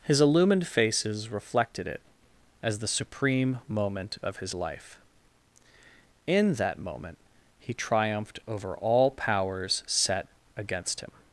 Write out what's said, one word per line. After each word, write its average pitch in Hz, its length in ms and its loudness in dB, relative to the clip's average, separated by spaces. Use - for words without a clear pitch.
His 143 180 4
illumined 175 460 6
faces 110 640 0
reflected 104 560 -2
it 73 140 -8
as 107 160 -2
the 110 100 -6
supreme 131 680 0
moment 98 540 -4
of - 160 -6
his 92 160 -8
life. 82 440 -8
In 196 280 4
that 98 240 -2
moment 82 400 -10
he - 120 -8
triumphed 107 640 0
over 101 320 -6
all 123 300 4
powers 95 760 -2
set - 400 -2
against 92 440 -6
him. - 100 -14